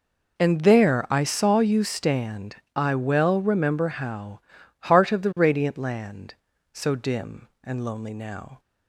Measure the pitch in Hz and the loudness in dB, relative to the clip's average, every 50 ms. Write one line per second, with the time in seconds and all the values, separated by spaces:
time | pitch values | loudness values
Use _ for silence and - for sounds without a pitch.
0 | _ _ _ _ _ _ _ - 175 170 170 156 156 196 220 233 220 165 131 123 | _ _ _ _ _ _ _ 0 2 2 2 4 6 6 8 8 6 4 2 0
1 | - - 135 139 147 - - - - 208 202 220 226 208 214 214 208 - - - | 0 0 0 0 0 -2 -2 0 2 2 4 4 2 2 2 0 0 -2 -6 -2
2 | - 160 139 131 117 110 107 101 98 104 - - _ _ _ 139 143 143 139 131 | 0 0 0 0 -2 -6 -8 -8 -10 -12 -14 -18 _ _ _ -2 -2 0 0 0
3 | 127 135 143 147 156 175 190 196 190 208 208 190 156 147 151 151 165 165 151 139 | 0 0 2 2 2 2 2 0 0 0 0 0 0 0 0 -2 -2 -4 -4 -6
4 | 135 120 113 104 104 104 101 - _ _ - - - _ _ _ - - 165 180 | -8 -8 -8 -8 -10 -12 -14 -16 _ _ -20 -20 -20 _ _ _ 2 6 6 6
5 | 190 - 214 196 180 208 185 175 170 156 147 143 143 143 135 131 135 131 120 113 | 6 4 0 -2 -2 -4 0 2 2 2 4 2 -2 -2 -4 -4 -6 -6 -6 -6
6 | 110 101 101 98 95 - - _ _ _ _ _ _ _ _ - - 151 139 127 | -10 -12 -14 -14 -16 -16 -20 _ _ _ _ _ _ _ _ -4 -2 -2 -2 -2
7 | - 135 127 113 95 110 107 107 - _ _ _ _ - 127 123 120 117 110 110 | -2 -4 -4 -4 -6 -10 -14 -16 -20 _ _ _ _ -8 -6 -6 -6 -6 -6 -8
8 | 110 110 107 107 110 107 104 92 - - 131 - _ _ _ _ _ | -10 -10 -10 -10 -10 -10 -10 -12 -14 -16 -20 -20 _ _ _ _ _